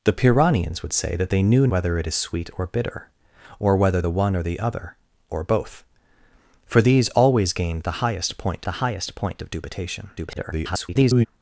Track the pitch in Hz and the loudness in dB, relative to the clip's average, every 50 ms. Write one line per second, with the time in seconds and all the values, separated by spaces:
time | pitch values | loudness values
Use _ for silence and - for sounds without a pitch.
0 | _ 107 95 - - 127 117 131 156 180 151 95 85 - 90 - - - - - | _ 0 0 4 4 4 6 6 4 4 2 0 0 -2 -6 -8 -8 -6 -4 -4
1 | - - - 87 92 - 98 95 98 104 117 131 139 127 107 90 87 87 85 85 | -4 -4 -2 -2 -2 0 2 2 4 4 6 4 4 4 2 0 0 0 -2 -2
2 | 82 82 - - - - - 85 85 - - - 92 90 - 120 - - - - | -4 -4 -6 -6 -6 -6 -6 -6 -6 -8 -8 -8 -8 -6 -4 -6 -6 -4 -8 -10
3 | - _ _ _ _ _ _ _ - - - - 104 101 98 95 98 95 90 90 | -16 _ _ _ _ _ _ _ -20 -20 -10 -2 2 2 4 4 4 4 2 2
4 | 85 87 85 92 98 101 95 87 85 87 85 - 107 117 117 - - - - _ | 0 0 0 0 0 0 0 0 -2 -2 -4 -2 -4 -4 -4 -6 -12 -12 -18 _
5 | _ _ _ _ _ _ - 80 78 - 113 98 - - - - _ _ _ _ | _ _ _ _ _ _ -8 -8 -2 0 0 0 0 -6 -16 -20 _ _ _ _
6 | _ _ _ _ _ _ _ _ _ _ _ _ _ _ - 117 110 123 131 131 | _ _ _ _ _ _ _ _ _ _ _ _ _ _ 2 4 4 6 4 4
7 | 117 - - - 127 135 127 117 95 92 - - 90 82 82 80 78 87 82 - | 4 4 4 4 4 6 4 2 0 0 -2 -4 -4 -2 -4 -4 -4 -6 -4 -2
8 | 123 117 107 87 - - - - - 98 85 - - 95 87 - 131 123 107 90 | -4 -4 -2 -4 -6 -8 -8 -4 -4 -4 -4 -4 -8 -8 -6 -4 -4 -4 -4 -6
9 | - - - - - 92 - - 85 85 - 82 76 71 - - 90 87 - - | -10 -12 -8 -6 -6 -6 -6 -8 -12 -10 -10 -10 -10 -10 -8 -8 -8 -8 -8 -12
10 | 95 92 - - 80 - - - - - 78 80 80 - 87 - - - 90 135 | -12 -12 -10 -10 -10 -8 -8 -10 -8 -6 -6 -6 -4 -4 -6 -6 -4 0 4 4
11 | 135 120 123 123 113 _ _ _ | 4 6 6 4 2 _ _ _